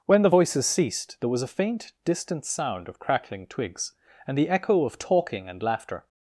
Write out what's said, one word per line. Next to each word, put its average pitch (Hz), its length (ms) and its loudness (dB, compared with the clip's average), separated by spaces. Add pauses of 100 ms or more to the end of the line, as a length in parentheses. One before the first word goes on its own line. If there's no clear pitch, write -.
When 208 160 6
the 196 60 6
voices 165 380 4
ceased - 540 -2
there 120 100 0
was 123 140 0
a - 140 -6
faint 220 340 -4 (140)
distant 180 400 -4
sound 98 420 -6
of - 120 -16
crackling 101 480 -4
twigs - 480 -6 (320)
and 139 100 -4
the 151 120 2
echo 185 360 2
of 117 120 -6
talking 110 520 -2
and 90 120 -12
laughter. 110 440 -4 (220)